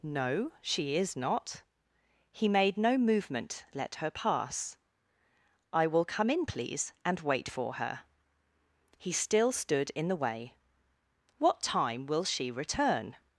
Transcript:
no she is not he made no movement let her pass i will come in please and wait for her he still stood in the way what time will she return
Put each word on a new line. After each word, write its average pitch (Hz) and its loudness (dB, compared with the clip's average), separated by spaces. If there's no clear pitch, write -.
no 147 -2
she 143 0
is 185 0
not 135 -4
he - 0
made 196 4
no 226 4
movement 214 0
let - -6
her 156 -4
pass - -2
i 165 4
will 165 4
come 214 0
in 320 0
please - -6
and 175 0
wait 143 0
for 120 -4
her - -6
he 180 -6
still 220 4
stood 143 0
in 160 -2
the 190 0
way 120 -4
what - 2
time 135 -2
will 151 0
she 127 -4
return 131 -2